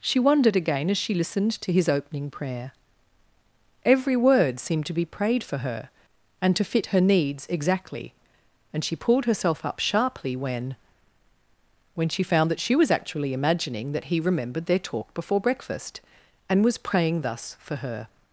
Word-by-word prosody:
She - - +1
wondered 260 -4 +5
again 160 -3 0
as 200 - +2
she 215 - -1
listened 195 +5 0
to - - -3
his 180 -1 +3
opening 145 0 -2
prayer. 130 -2 -8 1.1
Every 260 +1 +5
word 240 - +4
seemed 155 -3 -2
to 175 - -5
be 170 +1 0
prayed 215 +8 -1
for 140 - -6
her, 125 -3 -6 0.5
and 185 0 +3
to 210 - +1
fit 230 +2 0
her 190 - +3
needs 155 -8 +3
exactly, 185 +3 -3 0.6
and 155 0 -3
she 165 - -2
pulled 240 - +2
herself 185 -8 0
up - - -5
sharply 210 - 0
when 130 -1 -5 1.2
when 165 0 0
she 185 +4 -1
found 165 -3 +3
that 165 - -2
she 250 - +2
was 335 -1 +5
actually 145 -5 -1
imagining 140 -3 -1
that 155 - -4
he 170 -2 -1
remembered 160 -2 -2
their 180 +1 +3
talk 115 - -7
before 200 +4 -1
breakfast, 250 +5 -4 0.5
and 190 +2 +4
was 240 0 +3
praying 165 -3 0
thus 115 -2 -6
for 150 - -7
her. 120 -5 -8
170 Hz, 170 wpm, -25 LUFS, 140-200 Hz, 1.2 s, wondered